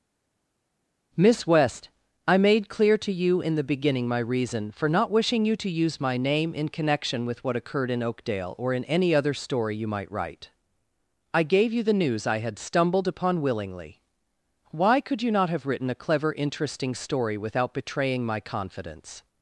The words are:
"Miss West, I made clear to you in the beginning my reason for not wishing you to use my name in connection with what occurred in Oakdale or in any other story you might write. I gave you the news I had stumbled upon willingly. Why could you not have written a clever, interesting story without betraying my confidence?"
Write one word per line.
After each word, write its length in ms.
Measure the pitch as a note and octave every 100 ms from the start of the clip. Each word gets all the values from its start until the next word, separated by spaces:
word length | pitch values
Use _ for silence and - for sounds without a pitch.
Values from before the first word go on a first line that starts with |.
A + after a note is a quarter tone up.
| _ _ _ _ _ _ _ _ _ _ _ -
"Miss 300 | G3 A#3+ -
West, 440 | E3 B2+ - - _ _ _ -
I 120 | F#3+
made 320 | G3 A3 G3+
clear 260 | - G#3+ G#3+
to 160 | -
you 300 | F3+ F3+ F3+
in 120 | D#3+
the 80 | D#3
beginning 460 | C#3 C#3 C#3+ C3 A#2+
my 100 | A#2+
reason 520 | A#2 B2+ B2 A#2 G#2+
for 180 | - D#3
not 220 | F3 A3
wishing 340 | G#3+ A3 A#3+
you 100 | G#3+ A3
to 120 | G3+
use 320 | E3 D#3+ -
my 160 | C3+ B2
name 380 | C3+ D3 D#3+
in 140 | C#3+ D#3
connection 580 | - D3+ D3 - A#2+ A#2+
with 180 | A#2+
what 100 | C3+
occurred 360 | A#2+ - D3 B2
in 120 | B2
Oakdale 520 | A#2 A2+ - G2 F2+ -
or 160 | B2
in 100 | B2+
any 300 | - D#3+ F3+
other 200 | D3+ C#3+
story 420 | C3+ - C3 A2 G#2+
you 100 | A2
might 240 | G2+ F2+
write. 380 | G2+ E2+ D#2+ - _ _ _ _ _ _ _ _
I 80 | D#3+
gave 280 | D#3 F#3+ A3+
you 120 | A#3
the 100 | G#3+
news 340 | G#3 D#3 A2 A#2+
I 120 | A2
had 200 | A2+ G#2
stumbled 480 | - F3 F3 F#3+ F#3
upon 360 | - F#3 F3+
willingly. 580 | C#3 A2 G2 F2+ D#2 - _ _ _ _ _ _ _
Why 300 | D#3 F#3+ C4
could 200 | - A#3+
you 100 | A#3+
not 200 | G#3 F3+
have 160 | E3 C#3
written 240 | B2 B2+
a 40 |
clever, 380 | A#2+ - D3+ D#3
interesting 640 | C#3+ C#3+ - D3 - C3
story 420 | A#2+ - C#3 A2+ G#2+
without 380 | G#2+ B2 B2
betraying 500 | - - - C3+ B2+
my 160 | A#2 G#2+
confidence?" 840 | - A2+ F#2 - E2 D#2 - - _ _